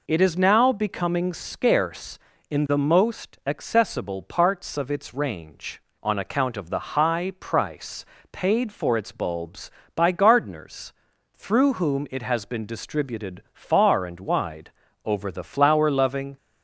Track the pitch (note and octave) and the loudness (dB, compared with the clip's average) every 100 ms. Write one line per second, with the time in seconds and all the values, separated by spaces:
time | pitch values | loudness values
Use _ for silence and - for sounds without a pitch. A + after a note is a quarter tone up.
0 | - D#3+ F#3 D#3+ F#3 G#3+ C4 G3+ G#3 - | 0 2 2 4 4 6 4 2 -4 -2
1 | F3 F3 F3+ D#3+ - - B3 C#3 F2+ - | -2 0 -2 -4 -12 0 2 4 2 -6
2 | - - _ _ _ D3 C#3+ C#3+ C#3+ F3 | -16 -18 _ _ _ -2 0 2 4 4
3 | A3+ G#3+ - _ - D3 - A#3 A3+ - | 4 -4 -16 _ -6 -6 0 0 2 -4
4 | G2 G2 F#2 - F3 G3 - - C3 C#3+ | -6 -8 -4 2 2 0 -8 -6 -4 -6
5 | - B2+ C#3+ F#2 D#2+ - - - _ _ | -6 -4 -4 -4 -10 -14 -14 -14 _ _
6 | G#2+ G#2 F#2+ D3 C3 A2+ E2+ F2+ - D3+ | -2 -2 -2 -2 -2 -2 -4 -6 -2 0
7 | D#3+ E3 F#3 - - D#3 F#2 D#2 - - | 2 0 -6 -10 -2 0 0 -8 -14 -14
8 | - - _ - F#3 A3+ A#3+ - C#3+ A#2 | -16 -20 _ -4 0 0 -2 -2 0 0
9 | G#2 - F#2+ E2+ E2+ - - - _ - | -2 -4 -4 -2 -6 -12 -20 -20 _ 0
10 | E3+ F3 G3+ A#3+ A2+ D#2+ - - - _ | 2 6 6 6 2 -12 -14 -18 -18 _
11 | _ _ _ _ - A3+ C#4 A#3+ E3 C#3 | _ _ _ _ 2 4 4 2 -2 -2
12 | D3 C3 A2+ A#2+ - A#2 G#2+ A2+ - D3+ | -4 -8 -2 -4 -2 -6 -6 -8 -4 -4
13 | C3+ A2+ G2 F2+ _ _ - D#3+ G#3 A2+ | -2 -4 -6 -10 _ _ 0 4 4 2
14 | F2+ F2 G#2 E3 F2+ D#2 D#2 _ _ _ | 0 -8 -2 -2 -2 -8 -16 _ _ _
15 | - G#2 G2 F2+ E2+ - C#3+ D#3 D3+ C#3 | -2 -2 -2 -6 -8 2 4 4 2 2
16 | C3 C3+ C#3 C3+ _ _ | 0 -2 -8 -12 _ _